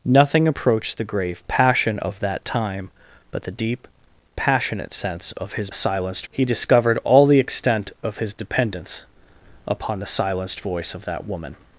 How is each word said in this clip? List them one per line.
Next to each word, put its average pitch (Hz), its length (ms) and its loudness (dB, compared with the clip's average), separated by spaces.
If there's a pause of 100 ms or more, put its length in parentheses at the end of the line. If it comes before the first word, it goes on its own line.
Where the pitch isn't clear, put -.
Nothing 143 440 4
approached 117 500 0
the 113 60 -6
grave 92 440 -4
passion 123 540 2
of 98 200 -6
that 98 220 -4
time 98 460 -4 (420)
but - 120 -6
the - 80 -8
deep, 113 360 -4 (480)
passionate - 580 0
sense 90 440 -4
of 98 160 -10
his 101 180 -6
silenced. 95 580 -2
He - 140 0
discovered 117 600 2
all 135 220 8
the 143 140 6
extent 113 520 0 (120)
of 107 140 -4
his 107 160 -4
dependence 95 680 -4 (640)
upon - 360 -4
the - 40 -8
silenced 95 540 -2
voice 87 340 -2
of 90 120 -8
that 87 200 -6
woman. 85 300 -8 (240)